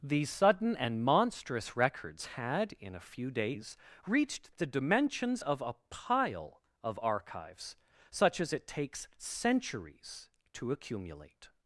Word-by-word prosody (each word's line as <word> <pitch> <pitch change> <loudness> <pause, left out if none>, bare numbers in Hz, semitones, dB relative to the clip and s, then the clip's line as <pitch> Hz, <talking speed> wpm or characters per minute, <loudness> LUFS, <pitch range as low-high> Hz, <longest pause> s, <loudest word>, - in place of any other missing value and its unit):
These 145 0 +1
sudden 220 +3 +5
and 115 - -1
monstrous 140 - +3
records 120 - +1
had 155 - -2
in 95 -2 -13
a 90 - -12
few 125 +6 -8
days 110 -2 -3 0.3
reached 280 +8 +1
the 170 - -2
dimensions 245 - +2
of 145 -1 -1
a 120 0 -5
pile 255 +2 -1 0.2
of - - -4
archives - - -4 0.3
such - - +4
as 165 -3 -1
it - - -3
takes 145 -3 -6
centuries 235 - -2 0.2
to 120 - -5
accumulate. 90 - -8
140 Hz, 130 wpm, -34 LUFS, -, 0.3 s, sudden